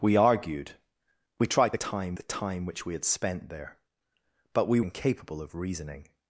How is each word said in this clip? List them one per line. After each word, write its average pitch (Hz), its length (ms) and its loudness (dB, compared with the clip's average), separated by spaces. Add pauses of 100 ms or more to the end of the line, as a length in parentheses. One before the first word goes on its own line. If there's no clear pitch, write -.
We 104 160 6
argued, 98 540 4 (680)
we 117 80 4
tried 117 300 4
to 113 40 -2
time 92 420 -4
the - 80 -12
time 92 420 -4
which - 180 -8
we 87 80 -6
had 80 120 -6
spent - 460 -2
there, 76 280 -12 (720)
but 104 140 2
we 120 140 4
incapable 90 640 -2
of 76 140 -12
reasoning. 78 540 -8 (200)